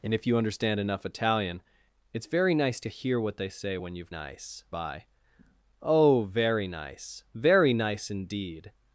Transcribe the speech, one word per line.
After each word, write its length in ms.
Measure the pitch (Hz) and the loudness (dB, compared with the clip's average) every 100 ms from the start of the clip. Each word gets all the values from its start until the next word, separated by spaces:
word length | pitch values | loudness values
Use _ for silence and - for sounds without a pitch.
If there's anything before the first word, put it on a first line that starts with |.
And 100 | 113 | 0
if 120 | 110 | 0
you 120 | 123 117 | 2 2
understand 420 | 110 104 113 104 | 2 0 0 0
enough 260 | 101 98 | 0 -2
Italian, 560 | - - 113 110 92 87 _ _ _ _ _ | -6 -2 2 2 0 -6 _ _ _ _ _
it's 120 | - | -10
very 300 | - 165 185 | -2 0 2
nice 240 | 156 139 117 | 4 2 -2
to 80 | 113 | -8
hear 300 | - 127 123 | -6 -2 0
what 180 | 107 - | 0 -4
they 120 | 98 | -8
say 280 | - 101 92 | -6 -6 -6
when 200 | 90 87 | -6 -10
you've 160 | 85 | -10
nice 560 | 82 73 67 - - _ | -10 -10 -12 -16 -16 _
by. 340 | 82 80 71 _ _ _ _ - _ _ _ | -8 -6 -8 _ _ _ _ -20 _ _ _
Oh 420 | - 160 151 127 | 2 6 8 6
very 440 | 101 104 113 113 95 | 2 0 2 2 -2
nice. 560 | 82 71 - - - _ | -8 -10 -12 -16 -16 _
Very 380 | 113 147 190 151 | 0 4 6 6
nice 380 | 117 107 104 - | 4 0 -4 -6
indeed!" 600 | 101 92 104 95 80 101 _ _ | -6 -4 -6 -6 -10 -16 _ _